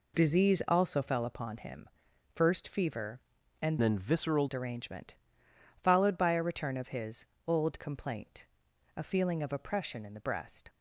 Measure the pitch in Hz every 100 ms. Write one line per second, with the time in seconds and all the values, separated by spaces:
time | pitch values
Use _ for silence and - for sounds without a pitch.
0 | _ - 160 170 196 190 - 170 185 143
1 | - 127 117 - 117 113 - - - _
2 | _ _ _ - 170 180 - - 170 123
3 | 107 123 _ _ _ _ 160 156 113 104
4 | 98 165 160 151 143 131 123 120 - 95
5 | - - _ _ _ _ - _ 185 180
6 | 202 180 175 170 165 - 143 131 127 127
7 | 110 113 - _ - 165 156 - - 143
8 | 143 110 - - - _ _ _ _ -
9 | - 185 180 165 147 143 - 208 - 117
10 | 104 104 135 95 - - - _